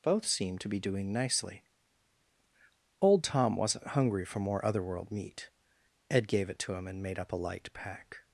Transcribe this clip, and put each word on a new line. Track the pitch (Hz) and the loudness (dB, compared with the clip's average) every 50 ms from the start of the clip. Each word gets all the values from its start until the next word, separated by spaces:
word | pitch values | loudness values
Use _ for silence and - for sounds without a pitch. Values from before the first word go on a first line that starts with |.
Both | - 151 190 220 - | 4 4 2 2 2
seemed | - - - 98 90 92 92 | 0 0 0 0 -2 -4 -4
to | - 202 | -4 -2
be | 202 101 | -2 -2
doing | - 98 95 98 98 98 104 | -2 -2 -2 -2 -2 -2 0
nicely. | 120 131 127 - - - 92 95 98 _ _ _ _ _ _ _ _ _ _ _ _ _ _ _ _ _ _ _ _ - _ _ _ _ _ _ _ | 0 0 2 0 0 -2 -4 -12 -16 _ _ _ _ _ _ _ _ _ _ _ _ _ _ _ _ _ _ _ _ -20 _ _ _ _ _ _ _
Old | 190 196 202 185 156 | 6 6 6 6 4
Tom | - - 135 127 113 104 | 0 2 4 4 4 4
wasn't | 95 104 107 - - - | 2 0 0 0 -2 -4
hungry | - - 143 131 120 101 95 90 | 0 2 2 4 4 2 0 -2
for | - - 107 | -4 -4 -2
more | 98 98 101 98 - | -2 0 0 2 0
otherworld | 110 107 104 90 92 90 87 87 - | 0 0 0 -2 -2 -6 -6 -6 -6
meat. | 104 104 - - _ - - - _ _ _ _ _ _ _ _ _ _ _ _ | -6 -6 -6 -8 _ -14 -16 -16 _ _ _ _ _ _ _ _ _ _ _ _
Ed | - 127 107 | 2 2 2
gave | - - 101 98 92 | 4 0 0 0 -2
it | 95 - | -6 -8
to | - - 98 | -6 -6 -6
him | 92 92 | -6 -6
and | 95 92 95 | -8 -8 -6
made | 98 95 92 95 | -6 -6 -6 -6
up | 90 - | -6 -4
a | - | -4
light | 90 87 87 90 87 _ - _ | -4 -4 -4 -6 -8 _ -14 _
pack. | - - 101 90 - - _ - - _ _ | -12 -12 -12 -12 -12 -16 _ -18 -20 _ _